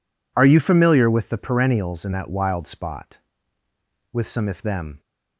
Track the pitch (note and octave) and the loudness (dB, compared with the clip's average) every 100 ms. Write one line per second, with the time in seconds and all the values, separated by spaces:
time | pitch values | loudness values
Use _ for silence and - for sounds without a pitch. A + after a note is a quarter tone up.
0 | _ _ _ - C#3 D#3 - F3 E3+ D3 | _ _ _ 4 6 6 4 4 4 4
1 | A#2 A2+ - C#3 - B2 C3 A#2 F2+ E2+ | 4 0 -2 -8 -4 -2 0 0 -2 -6
2 | G2+ F#2+ F2 F#2+ F#2+ F2+ D#2 - E2+ C#2+ | -6 -6 -6 -4 -2 -4 -8 -10 -10 -10
3 | - - _ _ _ _ _ _ _ _ | -16 -20 _ _ _ _ _ _ _ _
4 | _ A#2+ A2+ A#2+ G2+ F#2 A2 F#2+ D#2 C#2+ | _ -6 -4 -4 -4 -4 -4 -4 -6 -12
5 | _ _ _ | _ _ _